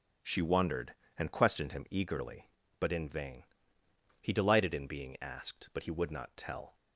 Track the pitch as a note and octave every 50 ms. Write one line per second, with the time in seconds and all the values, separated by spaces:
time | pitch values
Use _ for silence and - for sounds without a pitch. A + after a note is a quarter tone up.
0 | _ _ _ _ _ - - G#2 E2+ D#2+ F2+ F#2 F#2 E2 C#2 B1+ A#1+ - - _
1 | _ _ _ - E2 - - - B2 A2 - - - C#2+ - D2+ - - - F#2+
2 | G2 - D#2+ C2+ B1+ A#1 A1+ - - _ _ _ _ _ _ _ F2+ E2 E2+ E2
3 | D#2+ C#2+ - D2+ C#2+ C2+ B1+ B1 - _ _ _ _ _ _ _ _ _ _ _
4 | _ _ _ _ - - F#2+ G#2 G2 G2+ A2 A2 F#2+ E2+ D#2 D2 C#2 C#2 D2 C#2+
5 | C2+ C2 C2 - C2 C#2 B1+ C2 - - - _ - - _ C#2+ - - D#2+ D#2+
6 | F2 D#2 D2+ C#2 B1 - _ - - - C2 - - - _ _ _ _ _